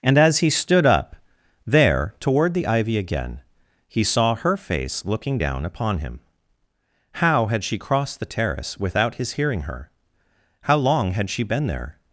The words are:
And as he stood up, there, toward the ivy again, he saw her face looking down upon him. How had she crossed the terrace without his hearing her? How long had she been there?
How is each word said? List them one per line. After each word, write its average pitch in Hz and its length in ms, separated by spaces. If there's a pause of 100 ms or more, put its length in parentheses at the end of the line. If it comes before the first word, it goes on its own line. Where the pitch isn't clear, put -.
And 135 140
as 156 220
he 160 100
stood 175 360
up, 95 300 (500)
there, 107 540
toward 151 340
the 175 140
ivy 113 300
again, 64 420 (480)
he 113 160
saw 113 320
her 180 220
face - 480
looking 113 340
down 71 280
upon 101 340
him. 64 220 (920)
How 151 340
had 107 160
she - 140
crossed 139 420
the - 60
terrace - 540
without 107 360
his - 180
hearing 143 300
her? 69 280 (680)
How 147 160
long 131 360
had 101 160
she - 140
been 117 240
there? 65 320 (140)